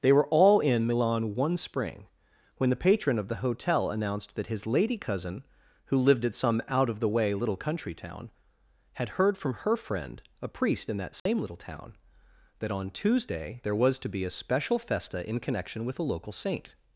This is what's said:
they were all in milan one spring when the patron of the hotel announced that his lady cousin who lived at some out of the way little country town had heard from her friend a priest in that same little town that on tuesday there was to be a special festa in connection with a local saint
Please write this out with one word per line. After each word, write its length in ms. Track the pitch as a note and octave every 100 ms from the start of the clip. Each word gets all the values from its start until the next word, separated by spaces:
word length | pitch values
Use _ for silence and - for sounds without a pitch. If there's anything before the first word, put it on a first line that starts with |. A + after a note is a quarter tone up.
they 100 | C3
were 160 | C#3 -
all 320 | D#3 F#3+ G#3
in 280 | D3 A#2+ A2+
milan 480 | A#2+ A#2 A2+ A2+
one 220 | G#2+ D3 F3
spring 500 | - C#3 F#2+ - G2 _ _ _ _ _
when 140 | C3
the 140 | B2
patron 340 | F3+ G#3+ - A#2
of 80 | G2
the 100 | F#2
hotel 540 | B2+ A#2+ - D3+ F#2
announced 440 | G#2+ G#2 G#2 -
that 120 | - G2+
his 180 | A2
lady 320 | A2 C3 A3 A3+
cousin 480 | - G2 F2+ F2 - _ _ _
who 120 | _ C3+
lived 280 | B2+ B2+
at 100 | A#2
some 260 | - B2 A2+ -
out 220 | C3 B2+
of 100 | A2
the 100 | A2+
way 260 | A2+ G#2+
little 220 | G2+ A2+ F#2+
country 360 | - E3+ G2+
town 380 | E2 F2 - A2 _ _ _ _ _ _
had 160 | - B2
heard 280 | - G3 G3
from 160 | C#3
her 240 | A#2+ G#3 A3+
friend 440 | - F#2 C2 - - _
a 60 | -
priest 440 | - B3 G#2+ -
in 80 | G2+
that 200 | F#2+
same 260 | - G3 A3+
little 160 | A#2+ F2
town 400 | - D#2 - - _ _ _ _ _ _
that 120 | G#2+
on 200 | G2 F#2+
tuesday 680 | - G3+ B3 - E2 D#2 A#2
there 120 | G#2
was 240 | G#2 B2+ C3
to 100 | G#2+
be 140 | F#2+
a 60 | F#2
special 500 | - - C3 - A#3+
festa 480 | - F#2+ - F#2 F2+
in 120 | A#2
connection 460 | - G#2+ - A2
with 140 | A#2 C3
a 40 |
local 300 | D#3 F2 -
saint 420 | - G3+ E3 - _ _